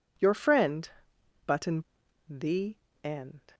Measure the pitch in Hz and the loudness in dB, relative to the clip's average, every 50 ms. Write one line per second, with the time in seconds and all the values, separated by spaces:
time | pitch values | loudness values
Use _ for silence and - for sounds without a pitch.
0 | _ _ _ _ 190 196 208 - - 294 294 269 196 143 147 160 165 - - - | _ _ _ _ 2 2 2 2 2 4 4 6 4 2 0 -4 -8 -12 -18 -20
1 | _ _ _ _ _ _ _ _ _ - 143 143 - 175 165 160 160 _ _ _ | _ _ _ _ _ _ _ _ _ -2 -2 0 0 -2 -4 -4 -4 _ _ _
2 | _ _ _ _ _ - 147 131 - 151 170 190 196 208 214 _ _ _ _ _ | _ _ _ _ _ -18 -12 -8 -4 -4 -2 -2 -4 -6 -8 _ _ _ _ _
3 | - 147 151 147 131 135 147 139 _ - - | -8 -8 -8 -8 -10 -14 -16 -20 _ -20 -20